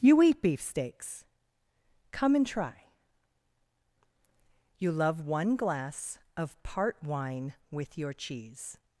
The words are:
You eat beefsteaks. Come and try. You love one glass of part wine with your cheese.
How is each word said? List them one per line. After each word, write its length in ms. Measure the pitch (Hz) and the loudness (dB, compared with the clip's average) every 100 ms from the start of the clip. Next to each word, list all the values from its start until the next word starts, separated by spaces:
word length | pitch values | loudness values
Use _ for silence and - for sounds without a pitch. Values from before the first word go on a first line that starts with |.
You 200 | 247 302 | 8 8
eat 180 | 339 - | 8 6
beefsteaks. 840 | 185 139 - - 123 - - - _ _ _ _ _ _ _ _ _ | 0 -2 -4 -6 -6 -10 -16 -16 _ _ _ _ _ _ _ _ _
Come 220 | - 269 | 0 2
and 140 | 285 262 | 4 2
try. 380 | 233 143 - _ _ _ _ _ _ _ _ _ _ _ _ _ _ _ _ _ _ _ _ | -2 -6 -8 _ _ _ _ _ _ _ _ _ _ _ _ _ _ _ _ _ _ _ _
You 120 | 180 | -4
love 360 | 160 156 165 151 | 0 0 -2 -4
one 280 | 151 190 | -2 0
glass 640 | 254 208 143 135 - - - _ | 0 0 -2 -6 -10 -12 -14 _
of 260 | - 160 - | -8 -8 -8
part 340 | - - 214 - | -8 -2 -2 -4
wine 500 | 151 143 135 131 135 - _ | -8 -6 -6 -6 -10 -12 _
with 300 | 147 139 - | -10 -8 -8
your 120 | 147 | -8
cheese. 680 | 139 - 127 110 131 - - _ _ | -8 -10 -10 -12 -16 -16 -16 _ _